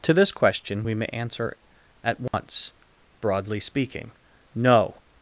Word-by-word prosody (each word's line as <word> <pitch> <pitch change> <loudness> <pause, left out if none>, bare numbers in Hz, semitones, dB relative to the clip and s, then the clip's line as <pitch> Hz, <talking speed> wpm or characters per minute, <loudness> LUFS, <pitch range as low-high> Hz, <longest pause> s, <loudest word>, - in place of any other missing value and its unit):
To 160 - +6
this 195 +1 +7
question 105 +3 +1
we 115 -1 -1
may 115 +1 -1
answer 115 0 -5 0.5
at - - 0
once, - - -4 0.5
broadly 100 +2 -1
speaking, 135 +4 -4 0.4
No! 120 +1 +5
115 Hz, 125 wpm, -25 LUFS, 105-125 Hz, 0.5 s, this